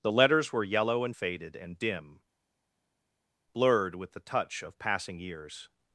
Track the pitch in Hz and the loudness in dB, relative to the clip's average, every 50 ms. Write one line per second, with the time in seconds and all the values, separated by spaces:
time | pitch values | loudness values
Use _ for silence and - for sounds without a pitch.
0 | - 110 107 120 131 139 156 156 147 - - 117 104 95 104 107 110 113 117 120 | 0 2 6 6 6 8 6 4 2 0 -2 -4 -2 0 0 2 2 2 0 0
1 | 123 120 117 - - 90 90 82 82 82 - - 90 87 87 - 117 113 98 82 | -2 -4 -6 -4 -4 -6 -4 -6 -10 -12 -12 -14 -12 -12 -8 -4 -4 -4 -4 -4
2 | 76 73 76 82 _ _ _ _ _ _ _ _ _ _ _ _ _ _ _ _ | -8 -14 -20 -20 _ _ _ _ _ _ _ _ _ _ _ _ _ _ _ _
3 | _ _ _ _ _ _ _ _ _ _ _ 117 110 127 120 107 95 92 85 90 | _ _ _ _ _ _ _ _ _ _ _ 2 4 6 6 4 2 0 -4 -8
4 | 95 90 _ 98 _ - - 123 90 - - - - 80 - _ - 110 101 98 | -12 -12 _ -18 _ -4 -2 -2 -2 -2 -8 -12 -12 -12 -14 _ -4 -2 -2 -2
5 | - - 90 85 90 90 85 78 76 76 - - - - _ _ _ _ | -4 -8 -12 -10 -10 -10 -10 -12 -12 -14 -16 -16 -18 -20 _ _ _ _